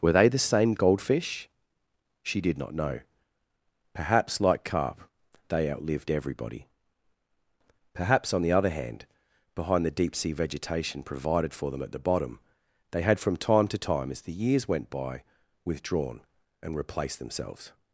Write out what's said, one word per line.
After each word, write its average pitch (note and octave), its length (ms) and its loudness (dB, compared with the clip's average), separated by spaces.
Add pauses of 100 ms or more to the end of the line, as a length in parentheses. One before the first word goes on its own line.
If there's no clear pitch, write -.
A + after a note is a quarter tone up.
Were E2 100 6
they G2 180 8
the B2 100 0
same A2+ 340 4
goldfish? G2+ 720 2 (760)
She - 180 -4
did E2+ 160 0
not - 160 -8
know. D2 280 -2 (920)
Perhaps, G#2 480 2
like F#2 220 4
carp, D2 380 -2 (480)
they D#2+ 200 0
outlived D2+ 400 -4
everybody. B1+ 580 -4 (1200)
Perhaps, G#2+ 400 0
on F#2 100 2
the E2+ 100 2
other F#2+ 180 4
hand, B1 340 -8 (500)
behind F2 300 0
the D#2+ 60 2
deep E2+ 260 -2
sea E2 160 -2
vegetation D2+ 720 -6
provided D#2 480 -2
for - 180 -6
them C2+ 120 -6
at C2 100 -10
the C2 80 -10
bottom, D2 400 -2 (520)
they E2+ 100 -2
had G2+ 180 4
from F#2 160 0
time G#2+ 320 4
to G2+ 100 -6
time C#2 320 -2
as - 120 -10
the - 100 -12
years A#2 360 0
went D#2 220 -4
by C2 320 -8 (420)
withdrawn D2 580 -4 (400)
and D#2+ 140 -8
replaced D2 420 -6
themselves. - 540 -12 (220)